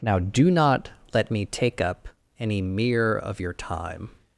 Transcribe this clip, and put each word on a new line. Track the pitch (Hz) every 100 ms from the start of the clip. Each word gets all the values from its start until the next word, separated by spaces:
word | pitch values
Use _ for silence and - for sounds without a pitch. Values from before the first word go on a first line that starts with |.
Now | 117 95
do | 92 120 170
not | 170 147 127 - - _
let | 113 -
me | 110
take | 98 - 123 -
up | 90 90 - _ _ _
any | 110 101
mere | 92 95 120 117 113 104
of | - 98
your | 90
time. | - - 85 85 - 113 - _